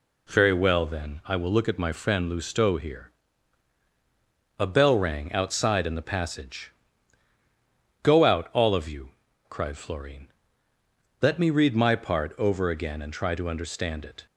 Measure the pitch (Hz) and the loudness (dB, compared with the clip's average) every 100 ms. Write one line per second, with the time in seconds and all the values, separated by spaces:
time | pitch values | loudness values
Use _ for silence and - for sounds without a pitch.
0 | _ _ - 107 101 90 95 87 80 80 | _ _ 0 4 4 4 2 2 0 -6
1 | 73 73 - 95 87 107 113 85 85 80 | -8 -10 -4 -2 2 0 0 -2 -4 -2
2 | - 98 87 85 - - 110 82 78 64 | -2 0 0 -4 -4 2 2 2 -6 -12
3 | - _ _ _ _ _ _ _ _ _ | -18 _ _ _ _ _ _ _ _ _
4 | _ _ _ _ _ - 98 90 143 117 | _ _ _ _ _ -4 0 4 4 4
5 | 87 73 73 104 95 - 113 101 82 82 | 0 -2 -4 -4 -2 0 0 2 0 -4
6 | - 95 85 - 65 - - _ _ _ | -4 -4 -4 -8 -12 -14 -16 _ _ _
7 | _ _ _ _ _ _ _ _ _ _ | _ _ _ _ _ _ _ _ _ _
8 | - 156 143 87 - 123 113 95 78 71 | 4 6 6 4 0 2 2 2 -4 -12
9 | 67 _ _ _ _ - 76 71 - 78 | -14 _ _ _ _ -8 -6 -8 -10 -10
10 | 69 69 67 _ _ _ _ _ _ _ | -10 -16 -20 _ _ _ _ _ _ _
11 | _ _ 139 160 170 151 147 113 117 113 | _ _ 0 2 2 4 4 4 2 2
12 | - 85 76 - 104 92 90 80 80 76 | 0 -2 -2 0 0 2 -2 -2 -6 -6
13 | 73 78 92 85 87 82 82 - 87 78 | -10 -6 -4 -2 -4 -4 -8 -6 -6 -6
14 | 76 - - | -12 -18 -20